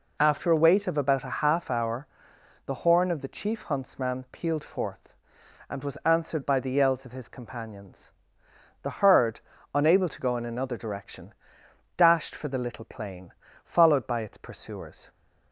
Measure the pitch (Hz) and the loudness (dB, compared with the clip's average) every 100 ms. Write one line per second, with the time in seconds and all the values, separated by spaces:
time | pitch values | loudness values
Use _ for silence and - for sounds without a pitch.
0 | _ _ 151 147 175 160 160 196 196 147 | _ _ 2 2 2 6 6 4 2 -2
1 | 135 139 131 - 147 170 - 120 113 120 | 2 0 -2 -2 0 0 0 -2 0 -4
2 | - _ - _ _ _ - 135 170 170 | -8 _ -20 _ _ _ -8 0 4 4
3 | 185 160 131 - 208 226 - 139 131 - | 2 -2 -4 -4 -4 -4 -2 -4 -4 -4
4 | 127 127 131 - 165 160 - - 107 95 | -2 -2 -8 -6 -2 -2 -4 -4 -4 -6
5 | - _ _ _ - - - 139 139 - | -20 _ _ _ -20 -20 -10 -6 -6 -2
6 | 165 165 156 156 131 135 127 135 135 131 | 2 2 2 -4 0 0 2 2 2 2
7 | 120 127 120 - 120 123 113 101 98 - | -6 -12 -12 -14 -10 -8 -8 -10 -14 -18
8 | - _ _ _ _ _ _ _ 143 - | -20 _ _ _ _ _ _ _ -8 2
9 | 196 165 117 - _ - _ 143 151 190 | 6 6 4 -2 _ -20 _ 2 4 4
10 | 185 - 131 120 120 117 131 113 113 101 | 2 -2 -2 -2 -4 -4 -4 -4 -4 -6
11 | - - 92 _ _ - - _ _ - | -8 -14 -14 _ _ -20 -20 _ _ 2
12 | 170 170 - - 143 127 120 - 110 - | 4 4 0 -4 -4 -4 -4 -8 -14 -10
13 | 104 92 92 _ - - _ - 165 143 | -8 -8 -14 _ -20 -20 _ 4 4 4
14 | - 120 107 - - 104 - 101 80 - | 0 -4 -4 -10 -12 -10 -8 -8 -10 -12
15 | - _ _ _ _ | -16 _ _ _ _